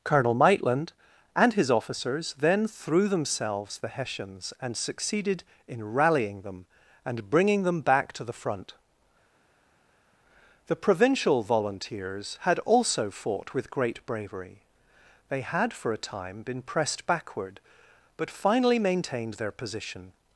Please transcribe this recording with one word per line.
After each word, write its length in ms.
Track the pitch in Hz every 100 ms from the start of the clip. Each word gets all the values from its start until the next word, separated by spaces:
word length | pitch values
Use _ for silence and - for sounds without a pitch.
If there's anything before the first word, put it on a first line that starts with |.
Colonel 300 | - 147 117
Maitland 600 | 117 160 202 123 127 165 _ _ _ _
and 180 | 165 240
his 180 | 208 135
officers 640 | 113 - - 127 147 165 135
then 300 | 151 202 220
threw 400 | - - 165 202
themselves 720 | 190 143 - 110 101 104 -
the 100 | 107
Hessians 680 | - 127 - 98 95 - -
and 140 | 127
succeeded 680 | 113 - - - 208 202 185 - _ -
in 260 | 113 107
rallying 480 | 120 160 151 104 101
them 240 | 98 92 90 _ _ _
and 240 | 131 117 101
bringing 340 | 151 202 202
them 180 | 180 170
back 300 | 143 135 -
to 100 | -
the 100 | 117
front. 400 | - 123 101 - - _ _ _ _ _ _ _ _ _ _ _ _ _ _ _ _ _ _ -
The 80 | 165
provincial 680 | - 175 247 269 185 131
volunteers 960 | 101 113 104 98 - 107 95 98 101 -
had 160 | 185 170
also 500 | - 240 226 - 104
fought 440 | - - 95 -
with 160 | 135 -
great 340 | - 123 -
bravery. 580 | - 113 101 95 92 101 _ _ _ _ _ _ _
They 120 | 135
had 320 | 127 170 233
for 200 | - 127
a 60 | 107
time 440 | - 104 92 101
been 200 | 110 127
pressed 440 | - 165 151 - -
backward, 540 | 170 - - 95 98 _ _ _ _ _ -
but 140 | 156
finally 480 | - 196 247 247 240
maintained 560 | 196 185 - 123 113
their 180 | 101 107
position. 600 | - 113 107 - 95 92 _ _